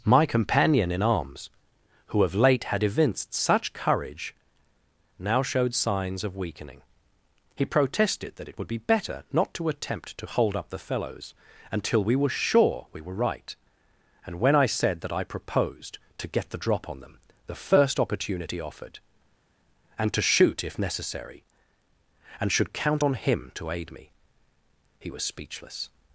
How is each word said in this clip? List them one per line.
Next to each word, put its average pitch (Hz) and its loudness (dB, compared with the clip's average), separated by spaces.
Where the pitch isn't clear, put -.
My 131 6
companion 127 2
in 92 0
arms, 80 0
who 104 4
of 87 2
late 123 4
had 101 -2
evinced 107 0
such - 0
courage, 76 -4
now 113 0
showed 127 0
signs 95 0
of 95 -6
weakening. 80 -8
He 139 0
protested - 0
that - -10
it 73 -14
would 92 -6
be 113 -4
better - -2
not 156 0
to 165 -2
attempt - -6
to 104 -10
hold 107 2
up 90 -4
the 95 -8
fellows - -6
until 104 2
we 117 4
were 139 2
sure 117 2
we 80 -10
were 90 -8
right, 101 -4
and 87 -8
when 131 4
I 143 4
said 92 0
that 90 -6
I 92 -2
proposed - -4
to - -8
get - -4
the 107 -8
drop 107 0
on 67 -10
them - -18
the 85 -10
first 143 4
opportunity 92 -2
offered, - -10
and 110 0
to 104 0
shoot - 4
if 80 -6
necessary, 71 -6
and 196 0
should - 0
count 151 0
on 139 4
him 76 -2
to 80 -4
aid 85 -6
me, - -16
he 90 -10
was 64 -8
speechless. - -10